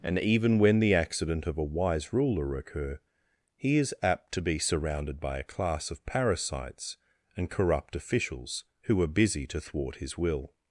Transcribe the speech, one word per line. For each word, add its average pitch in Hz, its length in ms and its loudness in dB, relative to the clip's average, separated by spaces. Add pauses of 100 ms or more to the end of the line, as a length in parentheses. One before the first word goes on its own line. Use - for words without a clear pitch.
And 87 160 0
even 110 400 4
when 107 200 8
the 107 140 6
accident 82 540 0
of 76 100 -2
a 78 60 0
wise 80 480 -2
ruler 101 440 0
occur 69 440 -6 (560)
he 143 220 0
is 143 240 0
apt - 300 0
to 92 100 -2
be 82 160 0
surrounded 73 640 -2
by 67 180 -4
a 67 60 -8
class 82 480 -4
of - 160 -12
parasites 87 880 -4 (400)
and 90 100 -2
corrupt 85 480 0
officials - 720 -4 (200)
who 104 180 2
are 82 40 2
busy 80 380 2
to - 160 -6
thwart 69 360 -6
his - 200 -8
will. 80 380 -2 (140)